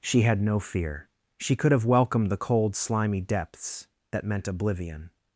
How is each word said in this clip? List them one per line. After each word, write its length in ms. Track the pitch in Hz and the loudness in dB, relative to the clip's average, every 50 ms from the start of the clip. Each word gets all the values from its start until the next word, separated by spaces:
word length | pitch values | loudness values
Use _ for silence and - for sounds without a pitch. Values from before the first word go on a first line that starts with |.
| - | -4
She 200 | - - 123 110 | 2 2 4 4
had 180 | 117 110 98 | 4 4 2
no 180 | 104 107 104 104 | 2 2 0 0
fear. 500 | 98 - - 95 85 78 73 73 - _ _ _ _ _ _ | -2 -2 -4 -2 -2 -2 -4 -8 -12 _ _ _ _ _ _
She 200 | _ - - 135 | _ -2 -2 0
could 160 | - - 151 | 2 4 2
have 120 | 143 127 110 | 2 4 4
welcomed 460 | 117 123 123 127 - - 117 110 95 | 4 4 4 4 2 2 0 2 0
the 60 | 98 | -2
cold, 420 | - - - 123 113 107 107 101 | -4 0 0 2 2 2 2 0
slimy 460 | - - - 117 110 107 107 101 95 | -2 -4 -2 0 0 0 0 -2 -2
depths 640 | 92 - 107 95 80 _ - - - - - - - _ _ _ _ _ | -2 -2 -2 -2 -2 _ -12 -12 -10 -10 -10 -12 -14 _ _ _ _ _
that 140 | - - - | -6 -6 -2
meant 220 | 104 104 98 - | -2 -4 -2 -4
oblivion. 640 | 101 92 87 104 107 98 87 87 85 78 76 82 87 _ _ _ _ _ | -4 -4 -2 -2 -2 -2 -2 -6 -8 -10 -12 -14 -16 _ _ _ _ _